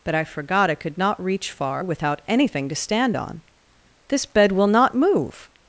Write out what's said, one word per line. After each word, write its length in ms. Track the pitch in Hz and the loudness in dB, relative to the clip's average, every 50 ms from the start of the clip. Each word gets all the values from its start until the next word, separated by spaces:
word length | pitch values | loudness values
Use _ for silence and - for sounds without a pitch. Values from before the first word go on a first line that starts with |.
| _ | _
But 120 | 175 156 | -2 -2
I 80 | 160 160 | -2 -4
forgot 460 | - - 160 143 143 185 196 196 175 | -4 -8 -12 -6 -2 0 0 2 2
I 60 | 151 | 0
could 220 | - - 165 147 | -2 -6 -8 -4
not 260 | 180 190 202 208 - 185 | -2 -2 -2 -2 -2 -2
reach 280 | 185 190 196 - - | -4 -4 -4 -4 -10
far 340 | - - 139 135 135 139 | -6 -6 -4 -4 -4 -4
without 400 | 180 180 160 - 160 147 147 - _ | -4 -6 -4 -2 -2 -2 -2 -4 _
anything 420 | - 214 247 294 - - 143 135 139 | -2 0 2 2 0 0 -6 -6 -6
to 60 | 151 | -6
stand 420 | - - - 214 220 262 247 190 | -8 -4 -2 -2 0 0 0 0
on! 260 | 127 - - - 165 - _ _ _ _ _ _ _ _ _ _ _ _ - | -2 -6 -8 -12 -16 -18 _ _ _ _ _ _ _ _ _ _ _ _ -4
This 160 | 277 277 - | -2 -2 -2
bed 260 | - _ 214 208 202 | 0 _ 4 4 4
will 160 | 196 185 202 | 4 2 2
not 280 | 202 208 233 254 - - | 4 6 4 4 4 2
move! 540 | 247 302 392 381 196 135 - - - - - _ _ _ | 2 2 4 2 2 0 -4 -8 -16 -20 -20 _ _ _